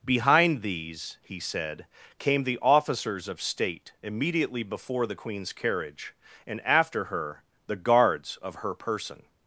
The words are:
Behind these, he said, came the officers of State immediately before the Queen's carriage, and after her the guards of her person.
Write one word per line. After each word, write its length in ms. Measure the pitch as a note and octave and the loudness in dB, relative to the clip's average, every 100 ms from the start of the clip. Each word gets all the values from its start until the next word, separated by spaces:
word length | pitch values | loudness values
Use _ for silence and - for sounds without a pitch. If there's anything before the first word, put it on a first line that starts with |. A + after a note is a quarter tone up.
Behind 600 | - B2 A#2+ D#3 E3+ C#3 | 2 2 6 6 6 2
these, 560 | G#2 E2+ D#2+ D#2+ - - | -2 -4 -6 -10 -12 -16
he 180 | _ F2+ | _ -10
said, 460 | - F#2 D#2 D2+ - - - _ | -6 -4 -4 -8 -14 -20 -20 _
came 260 | C#3+ C#3 | 0 2
the 140 | C3 B2 | 0 0
officers 680 | B2 D3 D3 C3 A2+ G2 F#2+ | 6 6 4 -4 -4 -6 -6
of 140 | F2 | -6
State 520 | - - G#2 E2 - _ | -8 -2 -2 -4 -14 _
immediately 640 | G#2 G#2+ D#3 D#3+ D3 B2 | -8 -2 0 0 -2 -4
before 420 | G#2 G2+ - B2 | -6 -8 -4 -2
the 100 | A#2 | -2
Queen's 380 | F#2+ A#2 G2+ F#2+ | -4 -6 -8 -8
carriage, 640 | - A#2+ F#2+ D#2 D2 - _ - - - | -4 -2 -2 -6 -10 -16 _ -20 -20 -10
and 160 | A2+ | -8
after 440 | - D3+ D#3 A2 F#2+ | 2 2 2 -4 -4
her 380 | F2+ D2+ D2+ _ _ - | -6 -6 -10 _ _ -8
the 100 | G#2 | -4
guards 640 | F2+ A#2+ A2+ D2+ C#2+ - | 4 6 6 2 -6 -10
of 160 | F#2+ F2 | -10 -6
her 200 | G#2 F2+ | -6 -6
person. 480 | - G#2+ - C#2+ _ _ | -4 -6 -6 -14 _ _